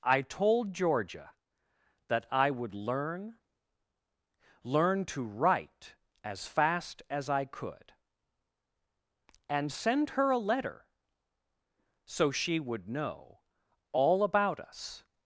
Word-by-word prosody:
I 135 +1 +5
told 210 - +2
Georgia 165 - -1 0.8
that 115 0 0
I 135 +1 +5
would 120 -6 -5
learn 145 - -4 1.3
learn 175 +9 +2
to 140 -5 -5
write 105 -3 0 0.3
as 100 -3 -8
fast 160 +2 +1
as 145 0 -4
I 140 -1 +1
could, 135 - -12 1.6
and 145 0 -1
send 260 - +1
her 275 0 +3
a 260 - +4
letter, 235 +3 -2 1.2
so - - +2
she 165 +4 0
would 115 - -7
know 145 +7 -7 0.5
all 175 +10 +4
about 205 -4 +3
us. - - -11
150 Hz, 105 wpm, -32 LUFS, 130-195 Hz, 1.6 s, I